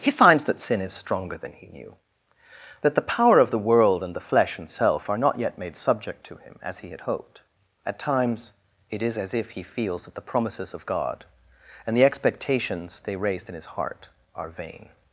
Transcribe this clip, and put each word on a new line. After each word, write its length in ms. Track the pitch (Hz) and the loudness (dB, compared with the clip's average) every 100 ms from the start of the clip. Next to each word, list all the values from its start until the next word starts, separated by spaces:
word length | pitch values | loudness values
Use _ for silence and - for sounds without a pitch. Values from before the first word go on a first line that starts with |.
He 80 | - | 0
finds 360 | - 196 156 | 6 6 6
that 140 | - - | 2 -4
sin 220 | - 110 | -2 -2
is 120 | 95 | -2
stronger 440 | - - 95 90 80 | -8 -4 -4 -4 -10
than 160 | - | -12
he 140 | - - | -14 -20
knew; 260 | 71 55 - _ _ _ _ _ - - - | -18 -18 -20 _ _ _ _ _ -20 -20 0
that 140 | 151 | 2
the 120 | - - | 2 0
power 300 | - 240 180 | 4 6 8
of 140 | 117 | 6
the 120 | 113 | 2
world 400 | 104 117 107 90 | 4 6 6 4
and 120 | 90 | -2
the 120 | 87 - | -8 2
flesh 300 | 127 95 - | 2 2 -2
and 100 | 80 | -12
self 440 | - 113 76 - | 0 2 2 -2
are 60 | 104 | 0
not 200 | 135 - | 0 0
yet 220 | 107 - | -6 -4
made 160 | 90 | -10
subject 500 | - - 110 - - | -4 0 0 -4 -12
to 120 | - - | -16 -18
him 180 | - - | -18 -12
as 160 | - 92 | -12 -10
he 100 | 90 | -14
had 120 | 80 | -10
hoped. 420 | - 107 - - _ _ _ _ | -6 -6 -8 -20 _ _ _ _
At 140 | - 104 | -10 -6
times 540 | 147 131 123 113 - _ _ _ _ | -2 0 0 -2 -8 _ _ _ _
it 120 | 104 | -4
is 160 | 113 107 | -4 -4
as 160 | 95 | -4
if 180 | 117 104 | -4 -4
he 120 | - | -10
feels 400 | 87 - 107 90 | -10 -4 -4 -4
that 100 | - | -8
the 80 | - | -14
promises 520 | - 123 113 - 92 | -4 -2 -2 -6 -10
of 140 | 85 - | -10 -6
God, 380 | 92 65 64 - _ _ _ - - - | -4 -4 -6 -14 _ _ _ -20 -12 -2
and 100 | 117 | 4
the 100 | 135 | 4
expectations 1000 | - 123 - - 131 - 90 85 - - | 4 -2 -2 -2 -2 -2 -6 -8 -10 -8
they 100 | 98 | -4
raised 340 | 104 92 - | -2 -4 -8
in 60 | 85 | -12
his 100 | - - | -10 -6
heart, 300 | 73 - - _ _ | -6 -8 -20 _ _
are 160 | - 82 | -12 -10
vain. 400 | 87 82 82 - _ _ | -10 -12 -14 -20 _ _